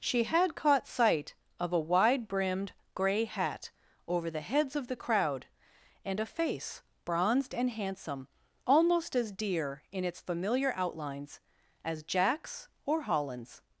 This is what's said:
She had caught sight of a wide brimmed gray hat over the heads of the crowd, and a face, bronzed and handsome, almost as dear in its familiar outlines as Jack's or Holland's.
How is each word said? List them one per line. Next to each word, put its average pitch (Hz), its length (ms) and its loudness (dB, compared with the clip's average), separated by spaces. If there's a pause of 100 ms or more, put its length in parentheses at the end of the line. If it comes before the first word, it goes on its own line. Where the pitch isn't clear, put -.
She 240 200 0
had 320 320 2
caught 285 320 2
sight 190 480 2 (240)
of 170 120 0
a 165 140 2
wide 214 420 4
brimmed 190 460 -2 (220)
gray 196 300 2
hat 175 440 -4 (380)
over 170 240 0
the 156 100 -4
heads 262 340 0
of 262 120 -2
the 254 80 -2
crowd, 170 500 0 (580)
and 196 160 -2
a 220 60 0
face, 233 560 -4 (240)
bronzed 196 480 0
and 254 160 0
handsome, 190 580 -6 (380)
almost 330 500 4
as 233 160 0
dear 170 600 -2
in 190 120 -4
its 180 160 -4
familiar 214 560 -2
outlines 147 640 -6 (460)
as 160 160 -4
Jack's - 680 -2 (160)
or 311 200 0
Holland's. 143 580 -4 (200)